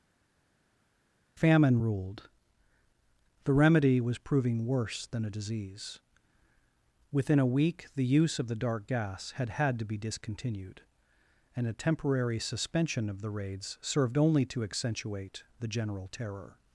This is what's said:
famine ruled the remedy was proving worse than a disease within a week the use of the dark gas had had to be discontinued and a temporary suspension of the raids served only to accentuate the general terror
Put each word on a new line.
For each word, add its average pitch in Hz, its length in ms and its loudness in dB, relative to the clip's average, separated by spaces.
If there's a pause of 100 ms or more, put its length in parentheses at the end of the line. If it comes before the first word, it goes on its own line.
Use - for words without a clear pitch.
(1400)
famine 156 400 8
ruled 101 540 -2 (1120)
the 143 80 2
remedy 139 480 6
was 117 180 -2
proving 120 480 0
worse 120 400 -4
than 113 200 -4
a 104 40 -6
disease 101 720 -8 (1120)
within 143 280 4
a 131 60 4
week 143 480 0
the 135 120 0
use 147 340 2
of 123 80 -4
the 117 80 -4
dark 113 320 -4
gas 104 520 -6
had 120 120 -4
had 131 300 0
to 113 40 -4
be 107 140 -4
discontinued 107 840 -8 (760)
and 120 100 -2
a 113 80 -2
temporary 135 640 0
suspension 120 720 -2
of 98 120 -8
the 107 100 -6
raids 98 500 -8
served 131 340 0
only 147 300 4
to - 160 -6
accentuate 101 800 -6 (200)
the 117 80 -6
general 104 420 -4
terror 98 460 -10 (180)